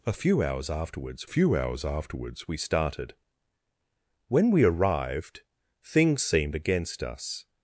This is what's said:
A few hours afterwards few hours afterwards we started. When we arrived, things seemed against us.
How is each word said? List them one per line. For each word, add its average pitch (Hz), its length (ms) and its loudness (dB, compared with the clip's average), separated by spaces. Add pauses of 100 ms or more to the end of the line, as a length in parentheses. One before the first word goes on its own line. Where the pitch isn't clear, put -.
A 110 100 -2
few 175 280 2
hours 67 280 -2
afterwards 73 600 -6
few 160 300 2
hours 65 300 -2
afterwards 69 640 -6
we 80 80 -4
started. 76 580 -2 (1160)
When 190 220 4
we 160 120 6
arrived, 82 760 0 (420)
things 156 400 2
seemed 73 320 0
against 85 480 -2
us. - 420 -10 (180)